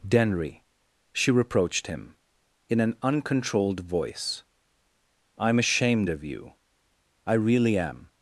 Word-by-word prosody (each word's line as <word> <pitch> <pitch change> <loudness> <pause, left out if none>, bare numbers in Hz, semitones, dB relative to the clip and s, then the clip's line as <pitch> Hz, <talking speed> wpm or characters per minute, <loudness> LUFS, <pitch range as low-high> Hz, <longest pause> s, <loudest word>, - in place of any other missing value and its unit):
"Denry!" 100 -9 +1 0.5
she - - +3
reproached 120 -8 +1
him, - - -11 0.5
in 115 - +2
an 115 0 +1
uncontrolled 130 -8 0
voice. 90 0 -4 0.9
"I'm 115 +2 +3
ashamed 120 -5 +3
of 80 -3 -5
you! 75 - -11 0.7
I 110 - +1
really 115 -1 +3
am!" 85 -7 -6
110 Hz, 110 wpm, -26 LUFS, 90-120 Hz, 0.9 s, she